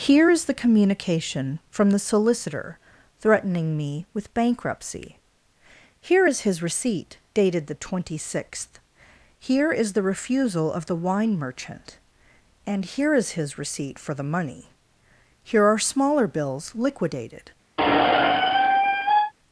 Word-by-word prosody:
Here 310 +5 +8
is 335 -2 +4
the 275 - -1
communication 190 - +1
from 205 -1 +2
the 200 - +3
solicitor 220 +3 -1 0.4
threatening 185 -7 +1
me 150 +3 -6
with 210 -3 -8
bankruptcy; 240 +1 -3 0.8
here 370 +1 +4
is 290 -8 +3
his 190 -6 -1
receipt 170 - -3
dated 180 -7 +1
the 150 - -8
twenty 175 -4 -7
sixth; - - -8 0.6
here 275 +4 +1
is 220 -4 -1
the 215 - +1
refusal 195 -3 -1
of 175 - -6
the 175 0 -4
wine 195 +3 0
merchant, 130 -4 -11 0.7
and 200 -1 -3
here 280 +11 -1
is 195 - 0
his 145 -3 -6
receipt 140 -1 -7
for 155 - -8
the 140 0 -7
money. 170 -6 -5 0.7
Here 215 -3 +3
are 215 +1 +5
smaller 275 +2 +2
bills 145 -2 -6
liquidated. 270 +5 -5
200 Hz, 125 wpm, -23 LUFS, 160-235 Hz, 0.8 s, Here